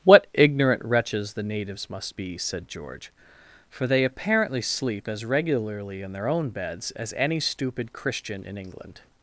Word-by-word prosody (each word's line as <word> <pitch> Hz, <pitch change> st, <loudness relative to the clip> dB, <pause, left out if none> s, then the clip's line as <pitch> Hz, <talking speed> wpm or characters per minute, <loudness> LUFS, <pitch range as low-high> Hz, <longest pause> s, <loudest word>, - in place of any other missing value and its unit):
"What 200 Hz, +2 st, +12 dB
ignorant 140 Hz, -5 st, +5 dB
wretches 110 Hz, -3 st, 0 dB
the 105 Hz, -, -5 dB
natives 105 Hz, -1 st, -6 dB
must 95 Hz, -, -8 dB
be!" 90 Hz, -4 st, -8 dB
said -, -, -4 dB
George; -, -, -12 dB, 0.6 s
"for 130 Hz, -, -4 dB
they 130 Hz, 0 st, +4 dB
apparently 180 Hz, -, +1 dB
sleep 110 Hz, -2 st, -2 dB
as 110 Hz, +1 st, -6 dB
regularly 110 Hz, -8 st, -1 dB
in 95 Hz, -1 st, -10 dB
their 100 Hz, +7 st, -4 dB
own 155 Hz, -4 st, 0 dB
beds -, -, -6 dB
as 115 Hz, -1 st, -6 dB
any 160 Hz, +3 st, +1 dB
stupid 125 Hz, -5 st, -2 dB
Christian 110 Hz, -7 st, -5 dB
in 95 Hz, +3 st, -11 dB
England." 95 Hz, -2 st, -14 dB
115 Hz, 165 wpm, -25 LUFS, 100-135 Hz, 0.6 s, What